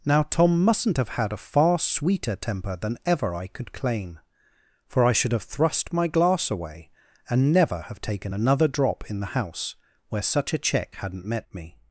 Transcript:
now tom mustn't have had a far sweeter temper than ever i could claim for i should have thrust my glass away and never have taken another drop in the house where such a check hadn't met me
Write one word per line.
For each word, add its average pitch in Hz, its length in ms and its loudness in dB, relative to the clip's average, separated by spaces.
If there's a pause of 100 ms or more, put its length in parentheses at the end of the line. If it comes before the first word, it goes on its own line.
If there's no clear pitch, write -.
now 147 200 4
tom 170 400 2
mustn't 214 340 2
have 127 120 0
had 107 220 -2
a 104 60 -6
far 170 400 2
sweeter 165 580 -2
temper 98 400 -4
than 107 300 -4
ever 135 300 0
i 92 120 -8
could - 240 -10
claim 101 480 -4 (680)
for 127 180 4
i 123 80 4
should 123 180 0
have 117 120 0
thrust - 500 -2
my 170 140 0
glass 170 420 2
away 82 400 -8 (400)
and 131 240 4
never 160 300 4
have - 180 -10
taken 101 320 -4
another 131 360 4
drop 131 420 0
in 101 100 -4
the 98 80 -4 (100)
house - 380 -6 (320)
where 104 140 -4
such - 320 -2
a - 40 -2
check - 380 -2
hadn't 92 320 -8
met 110 280 -6
me 82 260 -14 (120)